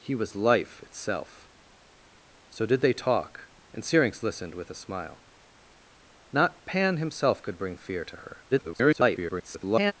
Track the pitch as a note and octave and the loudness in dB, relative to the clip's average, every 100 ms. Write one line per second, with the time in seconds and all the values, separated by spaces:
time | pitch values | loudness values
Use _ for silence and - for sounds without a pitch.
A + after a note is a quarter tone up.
0 | - B2+ G#2 G2 A2 A2+ - - - - | -4 -2 -2 0 4 4 2 -12 -18 -10
1 | - F#2 - - - - - - - - | -6 -6 -8 -18 -20 -20 -20 -20 -20 -20
2 | - - - - - - A2 B2+ C3+ A#2+ | -20 -20 -20 -20 -20 -6 0 2 2 2
3 | - A2+ D2+ - - - _ - - E3 | 2 0 -2 -16 -20 -20 _ -10 0 2
4 | B2 - A2 - F2 F2+ E2+ - - F#2+ | 2 0 -6 -4 -10 -10 -12 -12 -8 -8
5 | D#2+ D2 - - - - - - _ _ | -8 -14 -20 -20 -20 -20 -20 -20 _ _
6 | - - - C#3 E3+ - - F#3 F#3+ E3+ | -20 -20 -4 2 2 0 -6 0 0 0
7 | D#3 - C3+ G#2 - F2 F#2+ F2 - F2+ | -4 0 2 2 -4 -6 -6 -6 -6 -6
8 | D#2+ - - - - C#3 - E2 C3+ D3+ | -6 -12 -16 -18 -2 -2 0 2 2 6
9 | B2 F2+ E2+ F2+ - - F#2+ A2 G3+ - | 2 2 -4 -6 -8 -8 2 4 2 0